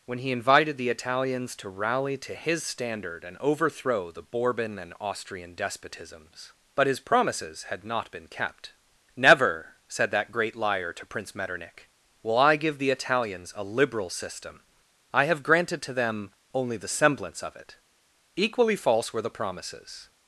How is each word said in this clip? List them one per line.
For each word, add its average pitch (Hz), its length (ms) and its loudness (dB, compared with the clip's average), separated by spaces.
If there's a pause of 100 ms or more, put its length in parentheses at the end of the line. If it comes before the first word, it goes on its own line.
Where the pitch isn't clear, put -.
when 123 140 -6
he 131 120 -2
invited 135 460 4
the 123 120 0
Italians 127 680 -2
to 104 120 -10
rally 123 480 -2
to 107 160 -12
his 156 300 -2
standard 92 600 -6
and 90 140 -12
overthrow 131 760 0
the 82 120 -14
Bourbon 117 560 0
and 87 200 -12
Austrian 92 560 -6
despotisms; 85 1000 -8 (220)
but 135 120 4
his 131 120 0
promises 131 640 0
had 98 200 -8
not 110 280 -4
been 82 160 -14
kept. - 460 -6 (420)
"Never," 123 600 6 (120)
said 113 220 0
that 107 240 0
great 110 240 -2
liar 98 380 -2
to - 140 -14
Prince 104 280 -10
Metternich, 90 540 -10 (340)
"will 113 140 2
I 147 180 6
give 151 240 -2
the 135 120 0
Italians 113 680 -2
a 101 80 -6
liberal 113 440 0
system: - 540 -10 (500)
I 131 120 4
have 151 180 0
granted 165 400 2
to 139 100 -8
them 110 380 -2 (240)
only 123 220 0
the 98 100 -10
semblance 113 560 0
of 80 140 -10
it." - 200 -20 (600)
Equally 220 400 2
false 117 360 2
were 113 100 -2
the 113 80 -4
promises - 800 -8 (160)